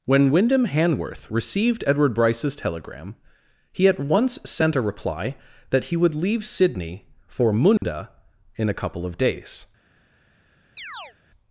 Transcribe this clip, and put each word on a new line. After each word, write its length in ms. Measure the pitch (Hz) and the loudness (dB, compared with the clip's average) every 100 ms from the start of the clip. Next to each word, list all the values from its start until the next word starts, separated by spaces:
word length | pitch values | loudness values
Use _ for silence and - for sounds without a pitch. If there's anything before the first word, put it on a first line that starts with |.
When 260 | - 135 139 | 4 4 6
Wyndham 340 | 156 233 262 | 4 4 2
Hanworth 600 | 226 143 175 113 73 - - | 2 2 2 0 -4 -8 -4
received 560 | 113 - 196 233 233 | -2 0 0 0 0
Edward 300 | - 143 143 | 0 2 2
Bryce's 400 | 110 117 117 147 | 4 2 2 -2
telegram, 640 | - 92 85 - 69 87 - _ _ _ _ _ | -2 -4 -6 -10 -14 -14 -14 _ _ _ _ _
he 160 | - 190 | 2 2
at 100 | 180 | 2
once 400 | 143 180 254 - | 0 2 2 -2
sent 320 | - - 160 147 | -4 0 0 2
a 40 | |
reply 540 | 107 - 95 78 104 139 - - - | -2 -4 -6 -4 -6 -8 -20 -20 -2
that 140 | 131 | -2
he 120 | - 170 | 0 0
would 180 | 170 | 0
leave 300 | 151 185 226 | 0 -2 -2
Sydney 640 | 196 - 180 110 82 87 _ - _ | 0 2 2 0 -8 -12 _ -20 _
for 240 | - 117 | 0 2
Munda 600 | 107 160 226 104 76 98 _ _ _ _ | 4 4 4 0 -6 -12 _ _ _ _
in 140 | - 110 | -4 -4
a 100 | 98 | -2
couple 260 | 92 87 | -6 -6
of 120 | 90 85 | -8 -2
days. 500 | 127 85 - - - _ _ _ _ _ _ _ _ _ _ - - - 302 _ _ _ _ | -2 -2 -10 -14 -16 _ _ _ _ _ _ _ _ _ _ -18 -16 -14 -16 _ _ _ _